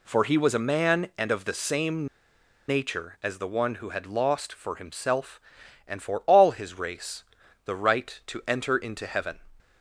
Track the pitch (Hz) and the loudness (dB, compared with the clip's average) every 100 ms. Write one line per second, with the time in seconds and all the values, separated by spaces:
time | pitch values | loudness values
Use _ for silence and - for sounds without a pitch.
0 | - 113 110 151 147 117 120 151 165 170 | 2 2 4 4 4 2 0 0 2 2
1 | 180 - 110 107 98 - - 147 160 160 | -2 -6 -2 -2 -2 -4 -2 -2 -2 -2
2 | 143 _ _ _ _ _ - 139 - 87 | -4 _ _ _ _ _ -2 -2 -2 -8
3 | 82 - 104 92 95 113 120 104 107 90 | -10 -8 -8 -4 -4 0 0 -2 -6 -8
4 | 92 107 131 143 - - 101 85 90 - | -4 0 0 0 -4 -10 -8 -8 -10 -6
5 | 131 131 - - - - - - - 101 | 0 0 -2 -20 -20 -20 -20 -20 -12 -10
6 | - 101 - 196 185 117 95 92 87 87 | -4 -2 8 8 8 4 -10 -6 -6 -6
7 | - - _ _ - _ - 95 107 117 | -10 -12 _ _ -20 _ -8 0 2 2
8 | - - - 117 - 127 131 127 113 107 | -2 -18 -12 -10 -4 -2 0 0 -2 -8
9 | 101 104 90 80 - - _ _ | -4 -4 -4 -12 -18 -20 _ _